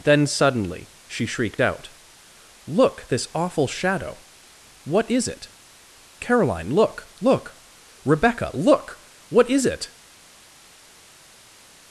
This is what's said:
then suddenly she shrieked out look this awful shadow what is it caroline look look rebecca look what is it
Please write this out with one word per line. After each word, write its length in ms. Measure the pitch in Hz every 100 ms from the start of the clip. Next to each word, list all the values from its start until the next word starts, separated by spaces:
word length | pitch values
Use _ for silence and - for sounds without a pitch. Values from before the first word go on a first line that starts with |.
then 220 | - 147
suddenly 640 | 147 - 139 123 92 - - -
she 220 | - - 117
shrieked 340 | - 107 -
out 320 | 117 82 - - - - - - - - -
look 420 | 175 254 - -
this 180 | 123 -
awful 320 | 156 175 - 127
shadow 520 | - 180 185 78 - - - - - - -
what 260 | 131 180 220
is 180 | 247 202
it 220 | - - - - - - - - -
caroline 500 | - 247 151 85 82
look 400 | 143 113 - - -
look 360 | 233 226 - - - - - -
rebecca 460 | 127 156 233 233 -
look 480 | 127 202 - - - - - -
what 200 | 190 240
is 160 | 269
it 260 | 240 78 - - - - - - - - - - - - - - - - - - - - -